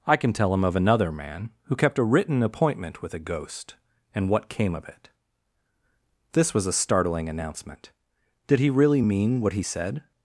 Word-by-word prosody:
I 150 - +6
can 125 -7 0
tell 105 -3 +1
him 95 0 +1
of 90 0 0
another 95 -1 +3
man 75 +9 -11
who 135 - -3
kept 145 -1 +2
a - - +4
written 135 - +2
appointment 110 - -2
with - - -10
a - - -7
ghost, - - -9 0.4
and 95 -2 -1
what 110 +1 0
came 100 -6 -2
of 80 - -9
it." - - -20 1.2
This 165 -4 +2
was 105 -3 +1
a 90 - -2
startling 85 -3 +1
announcement. 80 -1 -10 0.6
Did 140 -2 +4
he 145 +1 +3
really 140 0 +4
mean 105 +3 +1
what 100 -3 0
he 100 -3 -3
said? 100 - -5
105 Hz, 185 wpm, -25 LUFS, 90-135 Hz, 1.2 s, I